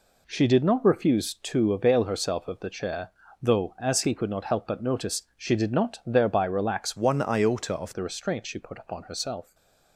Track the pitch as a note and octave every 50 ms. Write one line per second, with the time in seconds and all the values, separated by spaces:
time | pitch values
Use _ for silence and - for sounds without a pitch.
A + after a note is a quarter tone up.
0 | _ _ _ _ _ _ - - C#3+ A#2+ B2+ B2+ C#3 F#3 A#3 B3+ - G3+ D#3+ -
1 | - E3 B2+ G#2 G2 - - _ - - - C3 A2+ G#2 G2+ F#2+ G2+ A#2+ B2+ B2
2 | G#2 F#2+ G2 - - - F2+ E2+ - - F#2 _ - F#2+ - - - F#2+ E2 F2
3 | F#2 - _ _ - - - _ B2+ A#2+ A2+ G#2 F#2 - - - A#2+ B2+ C3+ -
4 | - C#3+ A#2 - A#2+ G2+ G2+ G2 - - A#2 G#2+ - - G2+ - A#2+ B2+ C3 A#2
5 | - F#2+ - - _ _ _ _ - - B2 G#2+ A2+ G#2 A#2 D#3+ A3 A#3+ - -
6 | _ A#2+ A#2 B2+ A#2 G#2+ G2 G2+ F#2+ F2+ F#2+ G2 G2 A2+ G2 F2+ - - - G2+
7 | A2 B2+ C#3 C#3+ - - A#2 G#2+ G#2+ A2 B2 A#2 - - F#2+ - E2+ - - -
8 | F#2 F2 - - - G3 F3 A#2+ - - - F#2+ - - F#2 - - - - E2+
9 | - - - - - C3+ A#2+ F#2+ - _ _ _ _ _ _ _ _ _ _